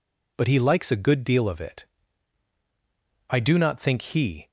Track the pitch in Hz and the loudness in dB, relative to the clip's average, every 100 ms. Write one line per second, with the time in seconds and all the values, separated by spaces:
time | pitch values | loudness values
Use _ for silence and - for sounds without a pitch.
0 | _ _ _ - 123 139 123 180 - 110 | _ _ _ -4 2 2 2 2 0 0
1 | 98 147 123 127 107 85 80 - - _ | 2 0 2 0 0 -4 -10 -14 -20 _
2 | _ _ _ _ _ _ _ _ _ _ | _ _ _ _ _ _ _ _ _ _
3 | _ _ - 127 113 175 160 - - 123 | _ _ -4 -2 2 2 2 -2 -2 -2
4 | - 160 123 76 - | -4 -4 -4 -6 -16